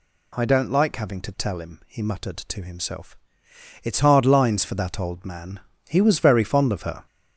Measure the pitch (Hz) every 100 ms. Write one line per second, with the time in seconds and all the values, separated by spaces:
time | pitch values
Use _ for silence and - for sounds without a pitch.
0 | _ _ _ - 117 131 110 139 151 -
1 | 101 98 - - 107 90 82 80 _ -
2 | 107 95 - 82 - - 90 87 - 82
3 | - - _ _ _ - - - 117 -
4 | 147 139 123 139 123 104 - 95 92 -
5 | 90 87 95 87 85 101 _ _ _ 175
6 | 214 175 156 120 107 143 135 98 87 78
7 | - _ _